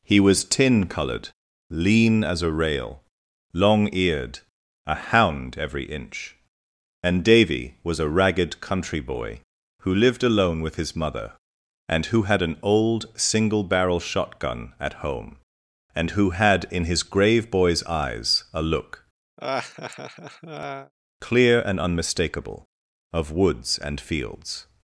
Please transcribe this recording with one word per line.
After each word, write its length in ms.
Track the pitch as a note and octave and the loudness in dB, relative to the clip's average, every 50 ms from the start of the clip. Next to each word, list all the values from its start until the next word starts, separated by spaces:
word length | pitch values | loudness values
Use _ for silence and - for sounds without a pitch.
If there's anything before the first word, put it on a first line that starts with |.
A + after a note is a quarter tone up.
| _ | _
He 160 | - G#2 G2+ | 4 6 6
was 240 | G2 G2 F#2+ - - | 8 8 6 4 2
tin 440 | - - - C3+ C3 B2 G#2+ F#2 | -2 0 2 4 4 4 2 2
coloured, 420 | - - E2 D2 C2 A#1 G#1+ - - _ _ _ _ _ _ _ _ | -2 -4 -4 -4 -4 -4 -8 -10 -14 _ _ _ _ _ _ _ _
lean 540 | D#2+ D#2+ E2+ G2 A2 A2+ A2+ A2+ A2 A2 G#2 | -4 0 2 4 4 6 6 4 4 2 0
as 180 | D#2 F2+ D#2+ | 0 -2 -2
a 100 | E2+ E2 | -2 -2
rail, 520 | D#2 D#2 D#2+ D#2 D2 C2 A#1+ A1 C2 - _ _ _ _ _ _ _ _ _ _ - | 0 0 0 0 -2 -4 -6 -8 -12 -16 _ _ _ _ _ _ _ _ _ _ -2
long 400 | E2+ G2 G#2 G#2+ G#2+ G#2 G#2 - | 2 4 4 6 4 2 2 0
eared, 460 | F#2 F#2 F2 D#2 C#2 B1+ A#1+ - - _ _ _ _ _ _ _ _ _ | 0 0 2 0 -2 -4 -8 -12 -16 _ _ _ _ _ _ _ _ _
a 80 | D2 D#2 | -6 -6
hound 640 | - - - - A#2 A2 F2+ D2+ C#2 B1+ B1 - | -6 -2 2 4 4 4 4 0 -4 -10 -10 -8
every 280 | - D#2 D2 - C#2+ C2 | -8 -8 -6 -6 -8 -8
inch; 520 | - D2+ D2 B1 - - - - - _ _ _ _ _ _ _ _ _ _ _ _ _ _ - | -8 -10 -12 -12 -12 -14 -14 -14 -14 _ _ _ _ _ _ _ _ _ _ _ _ _ _ -2
and 200 | F2+ F2+ F2+ E2+ | 0 0 2 6
Davy 520 | A2 A2+ A#2 A2 D#2+ D2 B1 A#1+ C2 - _ _ | 6 8 8 6 4 0 -6 -6 -10 -16 _ _
was 160 | E2+ E2 D#2 | -4 -2 -2
a 100 | D#2+ D2+ | -2 0
ragged 500 | D#2 F2+ F#2+ F#2+ F2 F#2 F2 D#2 - _ | 2 4 4 4 4 2 -2 -2 -4 _
country 380 | - - F#2+ F#2 E2+ - - D#2 | -8 -6 -4 -4 -4 -4 -6 -8
boy 420 | C2 C2 C2 A#1+ A#1 A1 G#1+ A#1 _ _ _ _ _ _ _ _ | -6 -6 -8 -8 -8 -10 -12 -14 _ _ _ _ _ _ _ _
who 120 | - F#2+ F#2 | -4 -2 2
lived 300 | G2 A#2 B2+ A#2+ - B2+ | 4 4 2 2 2 0
alone 380 | B2 A2+ G#2 F#2+ F2 E2 D#2+ | 2 2 2 2 2 0 -2
with 140 | D#2+ D#2 - | -6 -6 -6
his 200 | - D#2+ D2+ - | -6 -8 -6 -6
mother, 380 | E2+ D#2 D2+ C2 A#1 G#1+ A1 - _ _ _ _ _ _ _ _ _ _ | -6 -6 -6 -6 -8 -12 -12 -16 _ _ _ _ _ _ _ _ _ _
and 200 | - E2 D#2+ D#2+ | -4 -2 -2 -2
who 160 | - - A2+ G2+ | 0 0 0 2
had 180 | G2 G#2 F#2 | 2 0 0
an 160 | F2+ E2 D#2 - | 0 -2 -4 -4
old 500 | - G2+ G#2 G#2+ A2 A2+ A2+ A2 - - _ | 0 2 2 2 2 2 -2 -4 -6 -10 _
single 480 | - - - - G#2+ A2 G#2+ G#2+ G#2+ G2+ | -6 -4 -2 0 0 0 2 0 -2 0
barrel 360 | F2 G2 F#2 F#2 F#2 F2 E2+ | 0 0 0 2 2 0 -2
shotgun 760 | - - - G2 E2+ - - _ - C2 A#1+ A#1+ A1+ A1+ _ _ | -2 -4 -4 -4 -4 -4 -8 _ -8 -6 -6 -8 -12 -16 _ _
at 140 | C#2+ - - | -10 -10 -8
home, 440 | - - D2+ C2+ A#1 G#1 G#1+ - _ _ _ _ _ _ _ _ _ _ _ _ | -8 -8 -8 -6 -8 -10 -14 -20 _ _ _ _ _ _ _ _ _ _ _ _
and 160 | - E2 E2+ | -4 -4 -2
who 200 | - G#2 G2+ F#2 | 0 0 0 0
had 340 | E2+ F2+ G#2+ G#2 G2 F2+ - - | 2 2 4 4 4 4 0 -4
in 140 | F2 F2+ E2+ | -4 -4 -2
his 180 | E2 F2 E2 - | 0 -2 -2 -2
grave 480 | - - G2 G2+ G#2+ A#2 A#2 G#2+ - | -2 0 2 4 4 4 2 0 0
boy's 320 | - F#2+ F#2 F2 E2+ D#2 - | 0 2 4 4 2 0 -2
eyes 640 | - E2+ D#2 D2 B1+ A1+ A1+ A1+ - - - - _ - | -4 -4 -4 -4 -4 -6 -6 -4 -2 -2 -2 -4 _ -6
a 80 | D#2+ | -4
look, 440 | D#2+ D#2+ D#2+ C#2+ - _ - - _ _ _ _ _ _ _ - - C3 C3+ B2 - - - - - - - - - - - - - D#3 - _ - E3 D#3 D3 D3+ C#3+ C#3 C#3 C#3 C#3 _ _ _ _ _ _ | -2 -2 -2 -4 -4 _ -18 -20 _ _ _ _ _ _ _ -12 -8 -6 -6 -6 -8 -10 -16 -16 -16 -16 -14 -14 -16 -16 -18 -18 -20 -20 -20 _ -20 -18 -14 -14 -12 -12 -12 -14 -16 _ _ _ _ _ _ _
clear 420 | - - A#2 B2 B2 A#2+ A#2+ A#2+ | -8 0 4 4 6 6 4 4
and 180 | - G#2 F#2+ D#2+ | 2 -2 -2 -2
unmistakable, 880 | E2+ F2+ F2 E2 E2+ - - - E2+ D#2 - D#2+ - - - - - _ _ _ _ _ _ _ _ _ | 0 0 -2 -2 -2 -4 -2 -2 -2 -2 -4 -8 -10 -12 -16 -16 -18 _ _ _ _ _ _ _ _ _
of 180 | - E2 D#2 D2+ | -6 -6 -6 -4
woods 480 | D2+ F2 G2 F2 C2+ A#1 A#1 - - - | 0 2 2 2 2 -2 -6 -8 -8 -6
and 220 | - D2 D2 C#2 | -6 -8 -8 -8
fields. 680 | - - E2+ D2 B1 G#1 G1+ - - - - - - _ _ _ | -6 -6 -4 -4 -4 -8 -12 -14 -14 -14 -14 -14 -16 _ _ _